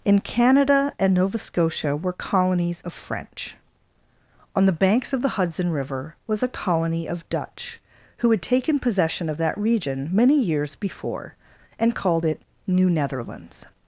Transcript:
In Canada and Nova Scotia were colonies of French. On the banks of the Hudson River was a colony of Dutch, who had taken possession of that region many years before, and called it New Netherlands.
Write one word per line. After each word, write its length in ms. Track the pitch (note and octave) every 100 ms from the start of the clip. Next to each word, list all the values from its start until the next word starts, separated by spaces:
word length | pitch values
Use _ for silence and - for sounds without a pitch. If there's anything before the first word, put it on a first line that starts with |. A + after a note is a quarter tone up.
In 160 | - G3+
Canada 720 | - - A#3+ C4+ C#4 C#4 C#4 -
and 160 | F#3+
Nova 240 | F3+ F#3+ G#3
Scotia 580 | - - E3+ - G#3
were 180 | D3 F3+
colonies 680 | F3+ - F#3+ F#3 F3+ E3+ E3+ -
of 80 |
French. 600 | - - G#2 - - - - _ _ _ _ _ _ _ _ _ -
On 80 |
the 80 | F#3+
banks 400 | E3 F#3+ A3+ -
of 80 | B3+
the 100 | B3
Hudson 420 | - F3 D#3+ F3
River 440 | D#3 C3+ C3 D3+ - -
was 160 | G#3+
a 60 | B3
colony 580 | - - E3 E3 E3 D#3+
of 220 | E3+ -
Dutch, 520 | D#3 C3+ - - - _ _ _ _
who 120 | A#3
had 100 | A3
taken 400 | - B3+ B3 C#4+
possession 480 | B3+ F#3+ D#3+ - D#3+
of 100 | D3+
that 200 | E3 -
region 500 | G#3+ A#3 C#3+ C3+ D3
many 280 | F#3+ B3+ D4+
years 340 | G3+ D3+ D3
before, 600 | - G3+ - B2 F#2+ - - _ _ _ -
and 160 | A3+
called 320 | A#3 F#3+ E3
it 160 | D#3+ D3+ _ _ -
New 220 | F3+ F#3
Netherlands. 800 | E3 C#3 C3 - - - - - _